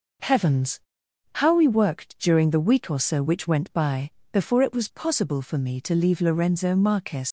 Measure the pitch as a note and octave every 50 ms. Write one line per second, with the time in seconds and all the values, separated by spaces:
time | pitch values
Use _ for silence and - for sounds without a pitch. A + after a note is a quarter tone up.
0 | _ _ _ _ - - C4+ A3+ - D3+ C3+ C3 C3 - - - _ _ _ _
1 | _ _ _ _ _ _ _ - C4+ D#4+ E4+ E4+ D#4+ C#4 G#3 A3 G#3+ F3 D3+ -
2 | - _ - _ - F3 E3 D#3+ D#3+ D#3 D3+ D#3 D#3 G3 C4 B3+ - - D3+ C3+
3 | - - E3 C#3+ C#3 D3+ E3+ F#3+ - - E3 C#3+ E3 - _ E3+ D3+ D3 C3+ C3
4 | C#3 D3+ _ - _ _ - G3+ - - B3 B3 C4+ B3 - B3 G#3+ - _ -
5 | - E4 D#4 - G3+ C#3 D3 C#3 C3+ - - C#3 C3 B2+ B2+ B2+ - - F3 E3+
6 | E3+ F3+ F3+ - F3+ E3+ D#3+ E3+ E3+ F3 F3+ E3+ F#3 F3+ F#3 F#3+ G3 G#3 G#3+ G3
7 | F#3+ - D3 C3+ C3 -